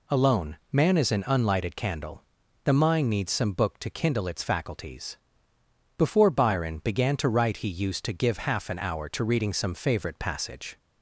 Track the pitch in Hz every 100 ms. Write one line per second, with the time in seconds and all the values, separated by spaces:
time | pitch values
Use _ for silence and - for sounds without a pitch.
0 | _ 135 135 110 78 76 _ 139 165 185
1 | 127 104 95 135 110 95 87 - 104 80
2 | 78 76 _ _ _ _ - 139 156 160
3 | 131 104 92 - 110 92 107 _ 110 -
4 | 165 120 90 82 - 90 - 82 76 65
5 | - - _ _ _ _ _ _ _ -
6 | 160 214 208 143 120 92 80 80 120 101
7 | 127 143 135 110 117 - 107 87 98 90
8 | - 90 120 110 - 110 - 90 92 80
9 | 76 - 110 120 104 92 95 87 - 113
10 | 85 - 95 71 - 64 - - _ _